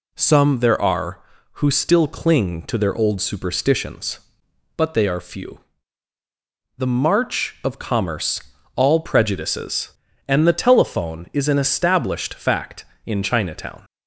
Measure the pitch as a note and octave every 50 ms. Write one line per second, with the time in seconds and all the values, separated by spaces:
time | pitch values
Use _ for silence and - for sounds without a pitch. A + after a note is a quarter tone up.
0 | _ _ _ - - - D#3 C#3+ C#3+ D3 C#3 A#2+ A#2+ A#2 A2 - G2 F#2+ F2+ E2+
1 | E2+ F2 F#2 - - _ - _ _ _ _ - - D3 - - - - E3+ E3+
2 | D#3+ D3 - - - E3 E3 C3+ G2 F2+ F2 D#2+ D#2+ - - G#2+ G2+ G2 - -
3 | A2 G#2+ G#2 F#2 - - G#2 G2 - F2+ - - - C#3 C3 - - D2+ C#2 -
4 | - - - - _ _ _ _ _ _ _ _ _ _ _ - D#3+ D#3+ - A#2
5 | G#2 F#2+ F2+ F2+ - - - G2 - - - - _ _ _ _ _ _ _ _
6 | _ _ _ _ _ _ _ _ _ _ _ _ _ _ _ - C3 B2+ B2 B2
7 | C3+ D#3+ F#3+ A3+ B3 A#3+ - - - - - - - C3+ - - - - C3 A2+
8 | G2 E2+ D#2 D#2+ - - - - - - _ _ _ _ _ - B2+ C#3 D#3 D#3+
9 | D#3+ - - B2 G#2+ G2+ G2 E2+ D#2 - - - G1+ - - - - - _ _
10 | _ _ _ _ _ - C3+ D3 D#3 E3+ E3+ - - B3 B3+ A#3 D3+ - - G#2+
11 | F2 E2 D#2+ D#2+ F2 - - C#3+ C3+ D3 C#3+ C#3+ C3+ C3+ - - - F3 F#3 F3
12 | B2 G2 F#2 F#2 - - - - - C3 A2+ D#2+ - - - - - _ _ _
13 | _ - G#2+ G2+ F#2+ - B2 A#2 G#2 F2 D#2 - - - G1+ - - _ _ _
14 | _